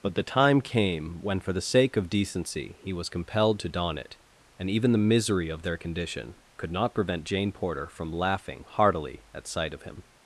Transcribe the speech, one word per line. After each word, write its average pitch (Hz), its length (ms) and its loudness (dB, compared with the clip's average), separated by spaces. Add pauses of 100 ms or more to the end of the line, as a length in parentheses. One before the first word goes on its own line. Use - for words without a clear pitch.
But 95 140 -4
the 98 80 0
time 139 380 6
came 87 600 0
when 98 180 -2
for 92 140 -4
the 90 80 0
sake 127 340 2
of 95 140 0
decency 95 720 -4
he 95 140 -8
was 85 160 -6
compelled 107 500 0
to - 100 -6
don 85 280 -2
it, - 200 -12 (400)
and 92 120 -4
even 113 220 4
the 113 60 8
misery 107 520 4
of 80 120 -6
their 85 160 -2
condition 82 560 -6 (240)
could 85 140 -6
not 101 240 -2
prevent 87 280 0
Jane 98 280 0
Porter 78 360 -4
from 80 240 -8
laughing 90 560 -4
heartily 85 560 2 (100)
at - 140 -14
sight 80 260 -4
of 76 100 -14
him. - 200 -16 (220)